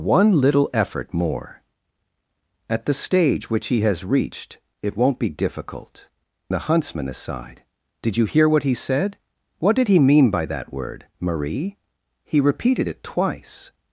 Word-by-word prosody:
One 195 -5 +4
little 140 +1 +4
effort 110 -4 -2
more. 85 -1 -4 1.1
At 115 - -2
the 145 - +3
stage 170 -3 +1
which 110 - -1
he 120 -4 +1
has 100 -6 0
reached, - - -2 0.2
it 100 0 -4
won't 125 +2 +2
be - - 0
difficult." 75 - -7 0.4
The - - -3
huntsman 150 - 0
aside, - - -8 0.4
"Did 115 -1 -2
you 115 - +4
hear 155 +8 +4
what 155 -1 +3
he 135 -2 +1
said? 140 - -1 0.4
What 200 +7 +3
did 255 -4 +2
he 190 -3 +7
mean 140 -3 +6
by 80 -5 -1
that 70 -5 -7
word, 65 -1 -8
'Marie'? 90 - -4 0.5
He 150 - +2
repeated 190 - +1
it - - -7
twice." - - -5
130 Hz, 155 wpm, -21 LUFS, -, 1.1 s, he